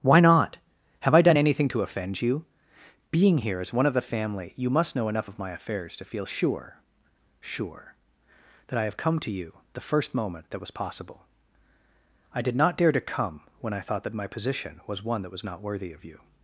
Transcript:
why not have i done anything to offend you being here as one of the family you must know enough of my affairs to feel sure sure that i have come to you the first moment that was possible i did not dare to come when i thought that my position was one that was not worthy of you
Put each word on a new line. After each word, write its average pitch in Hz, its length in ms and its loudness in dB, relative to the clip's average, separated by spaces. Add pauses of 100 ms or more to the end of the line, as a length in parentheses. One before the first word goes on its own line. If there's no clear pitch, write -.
why 139 180 8
not 165 380 6 (440)
have 135 120 4
i 165 80 10
done 165 160 6
anything 147 340 4
to 117 120 0
offend 95 400 -6
you 127 240 0 (680)
being 175 280 6
here 101 240 -2
as 92 120 -8
one 127 140 4
of 131 80 2
the 127 60 4
family 107 540 -4
you 123 140 -2
must 156 260 0
know 113 140 0
enough 107 220 -4
of 98 100 -16
my 95 120 -8
affairs 90 460 -8
to - 80 -12
feel 101 200 -6
sure 98 520 -4 (640)
sure - 540 -10 (760)
that 123 100 -4
i 110 60 0
have 104 120 -6
come 165 220 -2
to 123 120 -6
you 90 260 -8 (180)
the - 160 -12
first 151 240 0
moment 92 340 -6
that 95 120 -8
was 92 100 -12
possible - 560 -10 (1040)
i 123 80 -4
did 120 160 -2
not 156 220 2
dare 170 140 6
to 135 80 0
come 87 400 -6 (200)
when 107 140 -4
i 98 60 -6
thought 98 240 -6
that 113 100 -6
my 104 120 -4
position 101 600 -8
was 101 160 -8
one 113 180 -2
that 92 100 -10
was 92 140 -10
not 90 160 -8
worthy 98 320 -8
of - 120 -20
you 80 160 -18 (220)